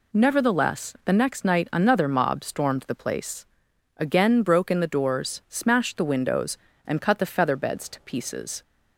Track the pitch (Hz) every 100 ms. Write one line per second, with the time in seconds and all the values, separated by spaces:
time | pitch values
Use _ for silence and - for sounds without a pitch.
0 | _ 208 254 285 247 165 135 143 - -
1 | - 196 262 - 190 175 170 170 208 247
2 | 143 135 123 143 - - 143 135 - -
3 | - 78 - - - _ _ _ _ -
4 | 156 180 208 240 185 170 185 180 170 147
5 | 135 131 143 - _ - 226 247 233 -
6 | 156 131 127 - 64 - _ _ - 151
7 | - 208 185 - 170 135 - - - -
8 | - 131 - 64 - - _ _ _